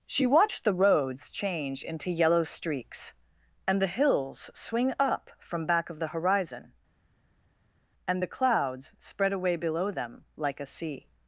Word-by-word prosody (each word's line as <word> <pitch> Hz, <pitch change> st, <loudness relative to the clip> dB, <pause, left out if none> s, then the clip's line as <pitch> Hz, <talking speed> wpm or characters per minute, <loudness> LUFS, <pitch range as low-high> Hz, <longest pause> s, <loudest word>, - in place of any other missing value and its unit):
She 265 Hz, -, +2 dB
watched 315 Hz, +12 st, +5 dB
the 210 Hz, -, +3 dB
roads 150 Hz, -8 st, +2 dB
change 150 Hz, -9 st, -3 dB
into 160 Hz, +3 st, -4 dB
yellow 170 Hz, 0 st, +4 dB
streaks, 150 Hz, -5 st, -1 dB, 0.5 s
and 190 Hz, 0 st, +2 dB
the 195 Hz, -, +3 dB
hills 175 Hz, -, +1 dB
swing 245 Hz, +3 st, +1 dB
up 275 Hz, -1 st, +1 dB
from 165 Hz, -2 st, -6 dB
back 170 Hz, +1 st, +1 dB
of 165 Hz, -2 st, -11 dB
the 160 Hz, -, -2 dB
horizon, 180 Hz, -, -1 dB, 1.3 s
and 180 Hz, 0 st, 0 dB
the 180 Hz, -, -1 dB
clouds 140 Hz, -, 0 dB
spread 195 Hz, 0 st, 0 dB
away 180 Hz, -2 st, 0 dB
below 170 Hz, +4 st, -1 dB
them 120 Hz, -11 st, -8 dB
like 145 Hz, -2 st, -3 dB
a 140 Hz, -, -7 dB
sea. 150 Hz, -, -3 dB
170 Hz, 150 wpm, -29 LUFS, 150-195 Hz, 1.3 s, watched